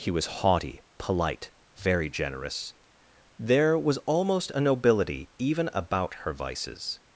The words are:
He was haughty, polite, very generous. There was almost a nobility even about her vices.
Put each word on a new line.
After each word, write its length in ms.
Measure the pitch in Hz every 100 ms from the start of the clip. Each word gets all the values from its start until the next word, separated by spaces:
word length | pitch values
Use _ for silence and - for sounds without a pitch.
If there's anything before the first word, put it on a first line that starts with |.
He 80 | -
was 320 | 82 - -
haughty, 400 | 98 87 73 - _ -
polite, 540 | - 92 80 67 - _ _ -
very 320 | 92 90 76
generous. 640 | 69 71 67 67 - - - _ _ _ _ _ -
There 400 | 113 131 156 160
was 220 | 147 135 -
almost 420 | 160 196 190 -
a 100 | 143
nobility 720 | 143 127 123 107 85 67 69 -
even 320 | 131 156 165
about 400 | 98 87 95 92 -
her 100 | 82
vices. 680 | 69 67 65 - - - - _